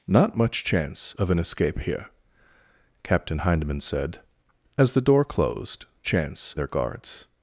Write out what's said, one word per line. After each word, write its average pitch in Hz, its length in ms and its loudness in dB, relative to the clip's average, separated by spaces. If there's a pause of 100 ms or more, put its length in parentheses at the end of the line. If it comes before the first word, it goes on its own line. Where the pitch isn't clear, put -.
"Not 143 280 4
much - 280 0
chance - 500 -2
of 92 160 -2
an 87 80 4
escape 82 420 0
here," - 300 -6 (920)
Captain 82 360 0
Hindeman 76 420 0
said, 71 380 -4 (580)
as 135 140 4
the 131 100 2
door 139 220 4
closed - 640 -2 (180)
chance 73 540 -2
their 73 100 -2
guards. - 600 -6 (160)